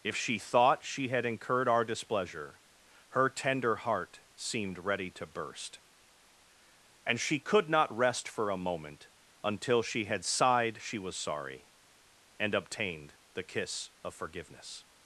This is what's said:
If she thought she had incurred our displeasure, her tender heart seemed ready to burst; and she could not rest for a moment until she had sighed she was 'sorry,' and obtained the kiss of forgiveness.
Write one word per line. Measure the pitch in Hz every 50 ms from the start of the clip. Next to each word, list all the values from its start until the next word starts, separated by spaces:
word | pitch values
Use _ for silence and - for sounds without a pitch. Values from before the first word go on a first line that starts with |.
| -
If | 104 104
she | - - - 117 101
thought | - - - 123 123 135 156 - -
she | - - - 135 117
had | 131 123 117
incurred | 120 113 104 - - 127 127 127
our | 123 117 117 113
displeasure, | 110 113 - - - 113 101 90 85 - 78 73 69 67 - - _ _ _ - - - - - _
her | - 131 131 131
tender | - - - 139 135 135 123 117 107
heart | 95 - 120 110 92 85 - - - - _ -
seemed | - - - - 117 101 95 90
ready | 90 87 101 98 95 95 90
to | - - -
burst; | 78 - 87 78 69 69 - - - - - _ _ _ _ _ _ _ _ _ - _ _ _ _ _ _ - - - - - - - _ _
and | - 120 120
she | - - 160 151
could | - - 202 214 180 156
not | 156 156 151 - 113
rest | 110 123 123 120 - -
for | - - - 110 101
a | 98
moment | 92 90 90 87 80 76 73 73 - - - - - _ _ _ _ -
until | 104 107 92 - - 120 117
she | 110 - - 120 104
had | 98 110 95 -
sighed | - - - 143 127 123 123 117 113 107 -
she | - - -
was | 107 92 90 82
'sorry,' | - - - 76 76 69 67 65 64 - - _ _ _ _ _ _ _ - - - _ _ - -
and | 107 104 101
obtained | 101 - - - - 110 92 85 76 73 71 - - _ _ _
the | 95 90
kiss | - - 113 92 - - - - - _ - -
of | 90 -
forgiveness. | - 92 82 78 87 78 - - - - - - - - _ - _ _